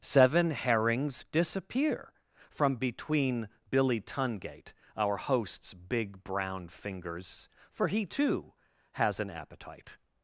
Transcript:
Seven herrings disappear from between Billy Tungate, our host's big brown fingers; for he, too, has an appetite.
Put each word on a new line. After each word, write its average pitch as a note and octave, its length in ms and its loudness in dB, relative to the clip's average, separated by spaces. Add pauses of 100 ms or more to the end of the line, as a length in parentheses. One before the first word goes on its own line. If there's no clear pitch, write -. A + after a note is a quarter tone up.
Seven C#3+ 480 6
herrings B2 800 0
disappear G3 800 0 (380)
from C#3 260 2
between B2 760 0 (200)
Billy B2+ 300 4
Tungate, G2 720 -6 (240)
our G#2 220 2
host's - 560 -2
big G2 500 -6
brown F#2+ 460 -2
fingers; F2+ 800 -8 (220)
for - 180 0
he, G3+ 180 0
too, A#3 480 -2 (400)
has G#2+ 260 2
an G2+ 100 -2
appetite. - 680 -14 (260)